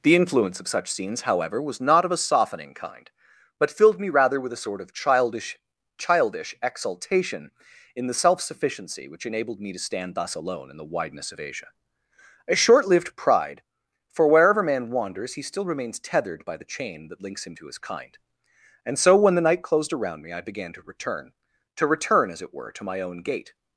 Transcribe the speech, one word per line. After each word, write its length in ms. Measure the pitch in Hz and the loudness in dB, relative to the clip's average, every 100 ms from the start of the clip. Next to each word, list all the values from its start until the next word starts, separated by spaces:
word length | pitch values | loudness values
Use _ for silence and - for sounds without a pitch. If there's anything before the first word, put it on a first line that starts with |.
The 120 | 147 | 6
influence 440 | 175 180 131 98 92 | 6 6 2 2 -4
of 80 | - | -4
such 240 | 101 - | -4 -4
scenes, 300 | - 95 120 | -8 -6 -6
however, 400 | 127 92 82 107 | -2 0 0 -4
was 200 | 147 117 | -6 -4
not 240 | 131 165 | 4 4
of 60 | 180 | 4
a 60 | 170 | -2
softening 560 | - 135 107 90 73 | 0 2 2 -4 -14
kind, 360 | - - 60 - _ _ _ _ _ | -14 -14 -14 -20 _ _ _ _ _
but 120 | 147 | -2
filled 280 | - 220 185 | 6 6 6
me 100 | 196 | 0
rather 300 | 143 131 135 | 4 4 2
with 120 | 127 | -4
a 40 | 117 | -8
sort 240 | 107 98 | -8 -8
of 120 | 90 | -10
childish 640 | - 143 127 123 107 - - _ _ _ _ | -6 2 4 2 -2 -10 -14 _ _ _ _
childish 580 | - 175 117 85 - - | 0 2 2 -2 -10 -6
exultation 880 | 123 - 110 87 - 185 180 90 73 _ _ - _ | -6 -4 -8 -8 0 0 0 -8 -12 _ _ -20 _
in 120 | 123 123 | -6 -4
the 60 | |
self 280 | 123 175 180 | 2 2 2
sufficiency 680 | - - 139 - 87 - 67 | -4 -4 -4 -4 -12 -14 -14
which 200 | 82 120 | -10 -6
enabled 340 | 110 117 104 | -6 -6 -8
me 100 | 101 | -10
to 80 | 90 | -8
stand 360 | - 95 90 | -8 -6 -6
thus 180 | 90 85 | -6 -6
alone 380 | 82 85 87 67 | -6 -8 -8 -12
in 60 | 76 | -16
the 80 | |
wideness 460 | 78 82 80 71 - | -8 -6 -6 -8 -14
of 80 | 80 | -10
Asia, 280 | 73 - - _ _ _ _ _ _ _ - | -12 -12 -16 _ _ _ _ _ _ _ -2
a 80 | |
short 320 | 185 - 254 196 | 2 8 6 8
lived 280 | 175 - | 2 2
pride, 460 | - - 104 71 73 _ _ _ _ _ | -2 4 4 2 -12 _ _ _ _ _
for 180 | - 151 | 2 6
wherever 360 | 160 180 208 | 8 8 6
man 260 | 175 131 117 | 2 -2 -2
wanders 460 | 123 101 92 127 | -4 -4 -6 -8
he 80 | - | -8
still 220 | 135 - | -8 -6
remains 340 | 190 147 120 107 | -4 -4 -6 -10
tethered 440 | - 165 101 80 | 0 0 0 -10
by 120 | - 80 | -10 -12
the 80 | |
chain 420 | - - 123 78 78 | -12 -10 -10 -12 -16
that 120 | 85 | -12
links 240 | 98 98 | -12 -10
him 100 | 90 | -12
to 120 | 80 78 | -14 -16
his 120 | - | -16
kind; 400 | - 82 73 _ _ _ _ _ _ _ 113 | -10 -10 -12 _ _ _ _ _ _ _ -8
and 100 | 139 | 2
so 200 | 180 196 | 6 8
when 180 | 208 | 6
the 80 | 175 | 4
night 220 | 165 175 | 2 0
closed 280 | - 156 151 | 2 0 0
around 300 | 147 95 78 | -4 -6 -8
me 100 | 78 | -12
I 80 | 87 | -12
began 320 | 95 101 90 | -10 -10 -12
to 80 | - | -14
return, 500 | - - - 85 - _ _ _ _ | -20 -10 -8 -8 -10 _ _ _ _
to 140 | - 151 | -4 0
return, 420 | 156 - 208 107 | 0 2 2 2
as 100 | 82 | -6
it 140 | 90 | -12
were, 160 | 69 57 | -12 -12
to 140 | - | -10
my 160 | 101 95 | -6 -6
own 220 | 90 87 | -6 -6
gate. 320 | 90 120 - _ _ | -6 -6 -8 _ _